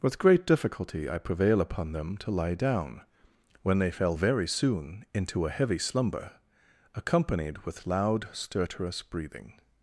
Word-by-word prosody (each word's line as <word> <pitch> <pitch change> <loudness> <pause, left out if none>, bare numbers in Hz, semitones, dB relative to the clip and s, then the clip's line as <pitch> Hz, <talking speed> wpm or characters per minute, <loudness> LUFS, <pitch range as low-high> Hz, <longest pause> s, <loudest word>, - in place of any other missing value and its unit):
With 130 0 +1
great 185 -1 +7
difficulty 160 -2 +1
I - - -3
prevail 95 +3 +3
upon 80 -5 -5
them 80 +5 -6
to 105 - -6
lie 85 -3 0
down, 105 - -1 0.6
when 95 0 +3
they 95 -2 +2
fell 85 -1 0
very 125 +11 +2
soon 100 - -1
into 90 -4 -1
a 75 - -2
heavy 115 -11 +1
slumber, 130 +3 -2 0.6
accompanied 85 - 0
with - - -10
loud 105 +3 0
stertorous 90 -1 -4
breathing. 80 -4 -10
95 Hz, 145 wpm, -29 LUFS, 85-115 Hz, 0.6 s, great